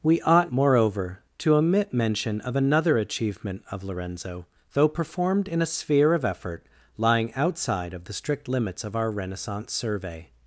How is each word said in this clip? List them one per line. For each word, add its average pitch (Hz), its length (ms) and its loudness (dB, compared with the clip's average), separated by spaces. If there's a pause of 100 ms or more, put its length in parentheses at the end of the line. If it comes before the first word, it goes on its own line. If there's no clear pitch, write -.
We 165 180 4
ought 170 300 4
moreover, 110 680 2 (180)
to 151 160 4
omit 180 380 2
mention 110 480 0
of 127 160 -4
another 143 420 2
achievement 101 720 -4
of 98 140 -8
Lorenzo, 90 600 -8 (260)
though 147 160 4
performed 180 580 -2
in 165 160 0
a 160 40 2
sphere 151 480 2
of 143 100 0
effort 90 420 -6 (300)
lying 113 380 2
outside 113 580 -2
of 90 120 -10
the - 80 -12
strict - 360 -6
limits 120 340 -2
of 107 140 -6
our 113 120 0
Renaissance 101 640 -6
survey. 92 600 -6 (140)